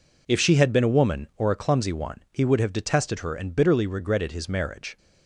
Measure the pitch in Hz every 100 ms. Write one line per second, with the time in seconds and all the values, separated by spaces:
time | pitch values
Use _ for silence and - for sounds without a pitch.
0 | _ _ - 120 - 147 139 120 120 131
1 | 123 71 73 _ 107 98 - 139 101 80
2 | 65 - _ - 127 127 113 101 - 151
3 | - 104 85 82 92 87 151 139 101 98
4 | 90 107 82 87 85 92 71 52 - -
5 | _ _